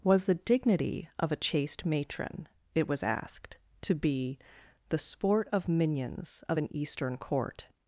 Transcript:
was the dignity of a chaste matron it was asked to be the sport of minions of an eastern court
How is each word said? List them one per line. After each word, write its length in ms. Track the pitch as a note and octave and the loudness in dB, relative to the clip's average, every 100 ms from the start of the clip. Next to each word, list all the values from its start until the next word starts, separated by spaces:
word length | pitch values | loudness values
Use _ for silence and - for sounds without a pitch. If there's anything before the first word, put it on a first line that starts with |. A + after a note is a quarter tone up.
was 220 | F#3 F#3+ | 6 4
the 100 | F#3+ | 4
dignity 720 | E3+ - B3+ B3 F3 C3+ - - - | 0 4 4 4 2 2 -2 -8 -4
of 120 | D#3+ | -2
a 40 | |
chaste 500 | D#3 - D3+ C#3+ - | 0 0 0 -2 -4
matron 640 | E3+ D3+ D3 - - - D#3 _ _ | -2 -2 -2 -6 -8 -8 -14 _ _
it 140 | E3 D3+ | -2 0
was 160 | C#3+ | 0
asked 540 | G2+ A2 - - - - _ _ | 0 -2 -4 -16 -18 -20 _ _
to 140 | - | -2
be 440 | D#3 D#3 C3+ B2+ C3+ - - - _ _ | 0 2 0 -4 -6 -16 -20 -20 _ _
the 80 | D#3 | -2
sport 500 | - - G3 G#3+ A3 | -2 -2 2 2 2
of 160 | G3 F3 | -2 2
minions 760 | E3 D#3+ D3 B2+ - - - - | 2 4 2 -2 -6 -10 -12 -2
of 100 | D#3+ | -2
an 120 | D3+ | 0
eastern 420 | C#3+ D3 - C3 C3 | -4 -4 -2 -4 -4
court 500 | - C#3 - - - _ | -2 -2 -2 -8 -20 _